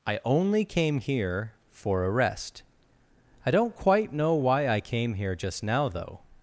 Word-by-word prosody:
I 105 0 0
only 195 - +3
came 160 -6 0
here 110 -5 -3 0.2
for 100 -4 -2
a - - 0
rest. - - -1 0.8
I - - +2
don't 225 +5 +3
quite 210 -1 +2
know 155 +2 +1
why 140 -1 +2
I 110 -4 +2
came 115 +1 -3
here 95 -1 -4
just 95 +2 -6
now 130 +6 0
though. - - -10
130 Hz, 170 wpm, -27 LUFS, 105-160 Hz, 0.8 s, only